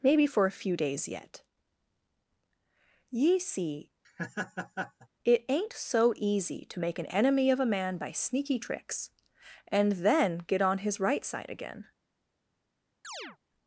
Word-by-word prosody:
Maybe 295 +3 +6
for 235 -9 +3
a 190 - 0
few 190 -2 -3
days 145 -4 -1
yet. - - -12 1.7
Ye 300 +10 +3
see, 170 - -2 1.3
it 240 -1 +5
ain't 390 - -1
so 235 -1 +3
easy 205 -3 0
to 180 - -9
make 170 +1 -3
an 170 - -5
enemy 265 +6 +3
of 260 0 +3
a 265 - +2
man 190 -4 -1
by - - -7
sneaky 275 0 0
tricks, 230 - -4 0.6
and 205 0 +3
then 185 - +2
get 195 0 +1
on 190 0 +2
his 210 0 -2
right 230 +9 +1
side - - -3
again." - - -11
210 Hz, 130 wpm, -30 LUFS, 185-265 Hz, 1.7 s, Maybe